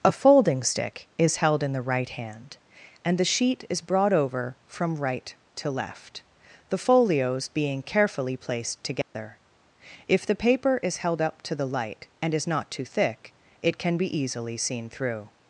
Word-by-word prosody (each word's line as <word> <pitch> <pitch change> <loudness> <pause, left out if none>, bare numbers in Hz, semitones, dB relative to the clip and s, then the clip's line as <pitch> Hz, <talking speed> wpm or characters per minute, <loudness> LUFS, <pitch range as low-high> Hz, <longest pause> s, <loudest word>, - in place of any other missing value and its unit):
A - - +8
folding 270 - +7
stick 115 - -2
is 165 -1 +4
held 155 -2 +3
in 140 -2 -1
the 130 - -2
right 125 0 -1
hand, 115 +3 -11 0.5
and 175 +1 +2
the 185 - +3
sheet 250 +7 +2
is 175 -1 -1
brought 190 +4 +2
over 130 -5 0
from 165 -3 -3
right 130 -4 -4 0.2
to - - -4
left, - - -8 0.5
the 190 - -1
folios 160 - +3
being 140 -3 -2
carefully 140 -6 +1
placed 120 -3 -5
together; - - -6 0.7
if 190 -1 +2
the 210 - +2
paper 255 +4 +3
is 180 -2 -2
held 170 -3 -1
up 160 - -2
to 165 - -4
the 145 -3 -3
light, 130 -6 -5
and 160 0 -1
is 155 -2 -1
not 160 -4 -2
too 135 - -6
thick, 125 - -2 0.3
it 170 -1 +1
can 175 -2 0
be 185 -1 -2
easily 120 -6 -4
seen 115 0 -3
through. 115 -5 -5
150 Hz, 175 wpm, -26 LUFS, 130-180 Hz, 0.7 s, A